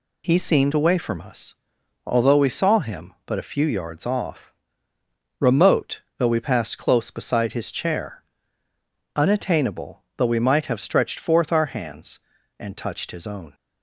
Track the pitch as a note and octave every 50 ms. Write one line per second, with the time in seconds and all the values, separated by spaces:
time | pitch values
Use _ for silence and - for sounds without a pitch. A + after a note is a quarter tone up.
0 | _ _ _ _ - - E3 F3+ - - E3+ C#3+ C3+ C#3+ C#3+ D3+ D3+ E3 F#3 E3+
1 | - - G2+ E2 F2 G#2 - - - - - _ _ _ _ _ _ _ _ _
2 | _ - - B2 A#2+ C3+ C#3+ D3 C#3+ C3 - - G3 F#3+ A3 G#3+ C3+ A2 G2 D#2
3 | F2 F#2 _ _ _ - A2+ G2 - - - C#3+ D3+ D#3+ A#2 F#2+ E2+ E2 E2 E2
4 | - A#2+ C3 B2+ G2 D#2+ - - - _ _ _ _ _ _ _ _ _ _ _
5 | _ _ _ _ _ _ _ _ C#3 B2+ B2+ C#3 F3 G3 C3 D#2+ - - - -
6 | _ _ _ _ B2+ A#2 A#2 A#2 - - C3 A#2+ A2+ - - - - - C3 A#2
7 | - - _ A2+ - - - A#2 A#2 A2 - A#2+ G#2+ - - - - E3+ D#3 A2
8 | D2+ - - - _ _ _ _ _ _ _ _ _ _ _ _ _ _ _ _
9 | _ _ _ - D3 F#3 G#3 G3+ - - F3 D#3 C#3 G#2+ F#2 - D2 E2 E2 _
10 | _ _ _ - B2+ A#2 A#2+ A2+ A#2 B2+ C#3 D#3 - - A#2+ - - - - C#3
11 | B2 - - - - - D#3+ E3+ D#3+ - E3+ D#3+ D#3 C3+ - G2+ E2+ D#2 D2 D2+
12 | - - - - _ _ _ _ _ _ _ _ A#2 G2+ - - - G#2 F2 -
13 | - - - F2 - G#2 G#2 G2 E2+ D2+ _ _ _ _ _ _